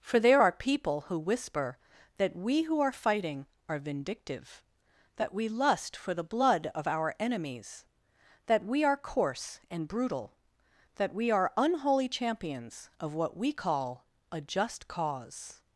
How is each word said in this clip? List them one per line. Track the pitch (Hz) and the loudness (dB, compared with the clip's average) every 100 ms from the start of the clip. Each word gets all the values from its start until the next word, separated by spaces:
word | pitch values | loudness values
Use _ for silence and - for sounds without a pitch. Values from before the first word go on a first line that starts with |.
For | - 240 | 2 6
there | 233 277 | 8 8
are | 196 | 8
people | - 262 285 160 147 | 6 0 0 0 -2
who | - 170 | -2 -4
whisper | 160 240 - 151 131 127 _ - - - | 0 -2 -2 -4 -4 -6 _ -20 -20 -2
that | 190 165 | -2 0
we | 202 294 | 0 0
who | 320 311 | 2 2
are | 277 | 2
fighting | - 226 208 175 139 139 _ - | 0 0 0 -2 -6 -10 _ -6
are | 151 | -6
vindictive, | 147 143 139 226 - 131 - - _ _ _ _ _ - | -4 -4 -6 -8 -8 -10 -10 -20 _ _ _ _ _ -4
that | 220 | -4
we | 190 220 | -2 -4
lust | 220 277 196 - - | 2 2 2 -2 -10
for | - | -4
the | 175 | -4
blood | 170 226 269 180 185 | -4 2 4 4 0
of | 160 147 | -4 -2
our | 160 160 - | 0 -2 -2
enemies, | 226 226 151 123 - - _ _ _ _ _ _ - | -2 -2 -4 -8 -12 -18 _ _ _ _ _ _ 0
that | 220 | 0
we | 190 277 | 2 2
are | 294 277 | 2 2
coarse | - - 160 131 - - _ | 0 2 2 0 -12 -14 _
and | 170 156 | -6 -4
brutal, | 220 254 135 104 _ _ _ _ _ _ | -2 -2 -2 -6 _ _ _ _ _ _
that | - 196 | -4 -2
we | 185 233 | 0 2
are | 208 185 - | 4 2 2
unholy | 294 339 277 269 254 | 2 2 2 2 2
champions | - 233 220 165 135 117 - - _ | -2 -4 -4 -6 -8 -10 -16 -20 _
of | 156 | -6
what | 156 165 | -2 -2
we | 170 262 | -2 -4
call | 294 190 143 127 127 _ _ _ | -2 -2 -2 -2 -8 _ _ _
a | 165 | -12
just | 143 180 226 - - | -4 -2 -2 -4 -10
cause. | - 156 135 113 - - - _ | -4 -2 -4 -10 -14 -16 -18 _